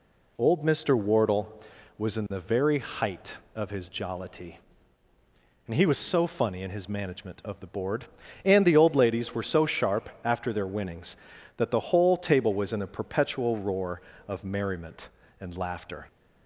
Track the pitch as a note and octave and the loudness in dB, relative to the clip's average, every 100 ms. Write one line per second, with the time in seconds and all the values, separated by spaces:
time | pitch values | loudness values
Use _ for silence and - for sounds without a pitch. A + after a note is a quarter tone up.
0 | _ _ _ - B2+ E3+ D3+ D#3 - B2+ | _ _ _ 0 2 4 0 0 2 2
1 | G2+ A2 G#2+ G#2 G2+ - - - - - | 4 4 4 2 -2 -16 -20 -20 -20 -6
2 | G#2+ A2 G#2 G2 E2 A#2 D3+ D3 A2 - | -4 -4 -6 -8 0 2 2 0 -4 -4
3 | G#2+ F2+ - - _ A2 G2 G2+ F2 - | -4 -4 -14 -16 _ -8 -6 -6 -8 -8
4 | F#2+ F2+ F#2 - F2 - _ _ _ _ | -8 -8 -10 -12 -16 -16 _ _ _ _
5 | _ _ _ _ _ _ - A2+ F#3 C#3+ | _ _ _ _ _ _ -4 2 2 2
6 | - F3 E3+ - A2 F#2 F#2+ G2+ F#2 G2+ | 0 0 0 0 -2 -2 -8 -8 -6 -6
7 | G2 F2+ F#2+ - - F#2+ F2+ G2+ F#2+ A2+ | -6 -8 -14 -12 -12 -12 -10 -6 -4 -6
8 | - - - - G3 G3+ F3+ D3+ D#3+ C#3+ | -8 -20 -20 -4 4 6 8 8 6 6
9 | A#2 A#2 A#2 A#2 - D#3 D#3 - A2 G#2 | 4 4 -4 -6 0 2 2 0 0 0
10 | - - A#2+ A#2+ B2 G#2+ F#2+ G2+ F#2 E2+ | -4 -6 -2 0 0 -2 -2 -4 -4 -8
11 | E2+ - - - - - A#2 A#2 - F3 | -12 -14 -20 -20 -20 -4 0 0 2 4
12 | F3 F3+ - C#3 A2+ G2 G2+ G#2+ G2 - | 4 2 4 2 4 0 -2 -4 -6 -8
13 | G#2+ - C#3 - A#2+ A2 G2+ F#2+ F#2 F2 | -4 0 0 0 -2 -2 -2 -4 -4 -8
14 | - - - F#2+ G2 G2+ G2+ F2+ E2 - | -12 -20 -10 -8 -4 -4 -4 -6 -10 -14
15 | - _ _ _ F2+ F2 F2+ F2 - D2+ | -18 _ _ _ -12 -6 -6 -6 -10 -16
16 | - _ _ _ | -16 _ _ _